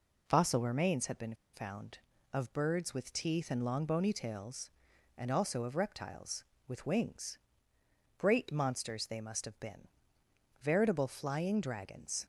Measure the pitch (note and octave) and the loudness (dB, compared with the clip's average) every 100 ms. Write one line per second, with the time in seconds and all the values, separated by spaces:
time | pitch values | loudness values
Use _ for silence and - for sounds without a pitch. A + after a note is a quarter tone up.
0 | _ _ _ D3 E3+ B2 A#2+ B2 F#3 C#3+ | _ _ _ 4 6 2 2 2 2 2
1 | - B2 A2+ A2+ _ - G#2 G2+ G#2+ - | -2 -4 -6 -10 _ -8 -8 -6 -12 -16
2 | _ _ _ C#3 B2 D3 D3+ E3+ E3+ C3 | _ _ _ -4 -2 0 2 0 0 -6
3 | - - E3+ E3 - B2 A#2+ C3 D#3 D#3+ | -4 -4 0 0 0 0 2 0 2 2
4 | G3 G3+ A2+ G#2+ G#2 C3+ - _ _ - | 2 0 -4 -6 -8 -10 -12 _ _ -20
5 | _ - B2+ C#3+ G3+ B2+ A#2+ C#3+ G3 - | _ -6 0 2 2 -2 -2 0 -2 -4
6 | G2 - - - - _ - B2 - G#3 | -10 -10 -8 -10 -10 _ -10 -6 0 0
7 | F3 - - - _ _ _ _ _ _ | 0 -6 -10 -12 _ _ _ _ _ _
8 | _ _ F#3+ A#3+ - D3 C3+ B2 - A2 | _ _ 4 4 2 0 2 0 -4 -4
9 | - A2+ A2 A2 - - A2 F#2+ - _ | -4 -6 -4 -6 -6 -8 -10 -10 -20 _
10 | _ _ _ _ _ _ C#3 F3 A3 D#3 | _ _ _ _ _ _ 2 4 6 4
11 | C3 - C#3+ D3 F3+ G#3+ C#3 A2 G2 - | 0 0 -2 0 2 2 0 -4 -6 -12
12 | - - | -6 -6